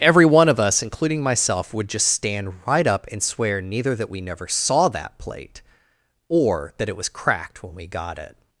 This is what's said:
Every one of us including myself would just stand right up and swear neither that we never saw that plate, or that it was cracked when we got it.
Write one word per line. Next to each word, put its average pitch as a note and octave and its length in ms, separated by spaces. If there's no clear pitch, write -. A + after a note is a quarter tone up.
Every E3 240
one D#3+ 240
of A#2 100
us G2+ 220
including D#3 400
myself A#2+ 540
would G#2+ 120
just - 200
stand G2+ 460
right D3+ 220
up G2 240
and G#2+ 100
swear G#2 400
neither A#2 340
that G#2+ 140
we F#2+ 100
never F2+ 280
saw D3+ 420
that - 300
plate, - 420
or G2+ 500
that G#2 120
it F#2+ 80
was G#2+ 100
cracked - 540
when E2+ 140
we E2+ 100
got E2+ 320
it. - 180